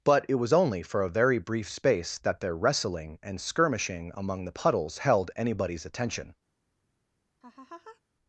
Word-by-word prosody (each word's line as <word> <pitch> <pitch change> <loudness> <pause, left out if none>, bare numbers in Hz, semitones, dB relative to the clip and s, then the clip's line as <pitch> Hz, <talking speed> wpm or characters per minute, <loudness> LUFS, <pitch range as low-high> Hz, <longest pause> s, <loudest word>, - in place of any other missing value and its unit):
But 145 -1 +6
it 135 - +2
was 120 0 -1
only 160 - +5
for 85 +4 -2
a 95 - -2
very 120 +7 +4
brief 110 -4 -4
space - - +1
that - - -1
their - - -3
wrestling 80 -1 -1
and 95 -2 -9
skirmishing 90 - 0
among 95 -1 -6
the 90 - -11
puddles - - 0
held 95 - +3
anybody's 95 -8 -3
attention. 120 -2 -6
95 Hz, 145 wpm, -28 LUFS, 85-120 Hz, -, But